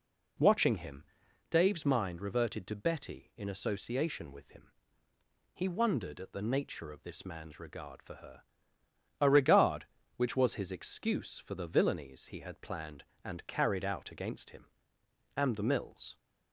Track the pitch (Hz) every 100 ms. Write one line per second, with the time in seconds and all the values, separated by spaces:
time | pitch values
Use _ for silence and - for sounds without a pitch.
0 | _ _ _ - 156 214 139 101 82 69
1 | - _ _ _ _ 160 190 170 147 127
2 | 95 87 101 117 117 107 92 104 165 165
3 | - 73 - - 101 98 117 101 - 123
4 | 160 - 76 69 - - - _ _ _
5 | _ _ _ _ _ - 185 175 233 143
6 | 82 73 95 98 104 135 - - 78 76
7 | 87 - 95 82 80 76 80 85 73 67
8 | - 80 69 65 _ _ _ _ _ _
9 | _ _ 143 143 139 196 110 76 - _
10 | _ - 123 127 127 - 90 92 - -
11 | 214 196 - - - 87 87 101 196 90
12 | 67 67 - 85 78 87 - 87 78 73
13 | - _ 110 90 - - 135 95 95 82
14 | - - 98 - - - - _ _ _
15 | _ _ _ - 139 101 107 139 113 -
16 | - - _ _ _